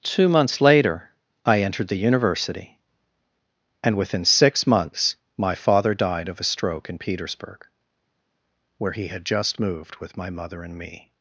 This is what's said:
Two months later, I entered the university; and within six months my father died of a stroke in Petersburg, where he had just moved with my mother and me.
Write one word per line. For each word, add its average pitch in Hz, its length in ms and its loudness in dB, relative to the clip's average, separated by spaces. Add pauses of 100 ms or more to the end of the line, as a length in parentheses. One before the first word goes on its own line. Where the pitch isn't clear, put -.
Two - 240 2
months 156 320 4
later, 135 520 4 (340)
I 107 160 4
entered 98 260 -2
the 104 80 -2
university; 101 840 -2 (1040)
and 107 120 2
within 95 300 -2
six - 400 4
months 95 500 0 (220)
my 95 160 -2
father 101 400 2
died 90 340 -2
of 90 120 -10
a - 40 -6
stroke 85 460 -4
in 90 80 -10
Petersburg, - 720 -10 (1120)
where 98 140 -2
he 98 160 -8
had 87 160 -10
just 107 380 -2
moved 87 380 -4
with - 200 -14
my 92 120 -8
mother 85 340 -10
and 87 120 -12
me. 85 340 -16 (100)